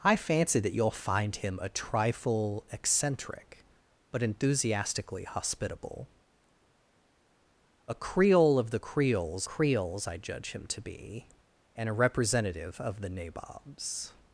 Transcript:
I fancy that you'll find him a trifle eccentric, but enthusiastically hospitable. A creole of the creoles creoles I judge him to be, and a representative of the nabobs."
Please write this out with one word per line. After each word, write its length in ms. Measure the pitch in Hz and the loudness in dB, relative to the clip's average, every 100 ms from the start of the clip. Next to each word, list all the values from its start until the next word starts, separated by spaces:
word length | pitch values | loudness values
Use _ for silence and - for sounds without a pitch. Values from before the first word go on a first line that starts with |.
I 120 | 196 | 4
fancy 440 | 208 - 160 165 120 | 2 4 2 4 4
that 140 | 101 | 2
you'll 180 | 110 110 | 2 2
find 440 | - - 98 104 | 0 0 2 0
him 240 | - 101 92 | -2 -6 -4
a 80 | 98 | -6
trifle 960 | - - 113 113 - 127 110 107 104 - | -6 -2 2 2 0 0 0 0 -4 -8
eccentric, 920 | 110 - - 147 135 - - - - _ _ _ _ _ | -6 0 0 0 -4 -8 -14 -16 -20 _ _ _ _ _
but 120 | 123 | -2
enthusiastically 1000 | 117 104 135 139 117 104 101 - - 95 | -2 2 2 2 2 0 -2 -4 -6 -10
hospitable. 840 | 95 92 - - 101 - - - 135 _ _ _ _ _ _ _ _ _ _ _ _ _ _ _ _ _ - | -6 -4 -4 -4 -6 -6 -10 -12 -14 _ _ _ _ _ _ _ _ _ _ _ _ _ _ _ _ _ -12
A 60 | |
creole 640 | 117 - - 196 180 156 135 | -8 -2 4 6 8 8 6
of 140 | 113 | 2
the 80 | 110 | -4
creoles 720 | - 147 135 104 82 92 | -2 0 2 2 0 -4
creoles 640 | - - 151 123 90 98 - | -6 0 2 2 0 -6 -6
I 80 | 85 | -8
judge 360 | - - - | -8 -10 -10
him 140 | - - | -12 -10
to 140 | - | -10
be, 480 | 95 87 - 110 - _ _ _ _ - | -10 -14 -12 -14 -14 _ _ _ _ -6
and 120 | 110 | -4
a 60 | |
representative 840 | 107 123 - 113 120 104 82 82 - | 4 4 4 2 2 0 -4 -10 -6
of 200 | 120 104 | -8 -6
the 100 | 95 | -8
nabobs." 1000 | 92 85 - - - 143 143 - - - - _ | -8 -10 -12 -14 -16 -18 -12 -10 -8 -12 -16 _